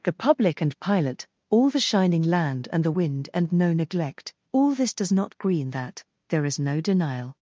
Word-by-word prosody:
The 175 - 0
public 225 - +2
and 150 -3 -2
pilot, 175 -10 -1 0.2
all 240 +6 +6
the 285 +1 0
shining 185 -8 +3
land 160 -7 0
and 165 -2 +1
the 165 - +1
wind 150 -5 -2
and 175 -1 0
no 175 -1 +3
neglect, 165 -2 -3 0.2
all 280 +2 +4
this 260 -5 0
does 200 -3 -3
not 195 +1 0
green 165 -9 -1
that 130 -1 -8 0.2
there 155 -3 0
is 145 -2 -1
no 145 +1 -2
denial. 145 -8 -1
170 Hz, 190 wpm, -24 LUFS, 145-195 Hz, 0.2 s, all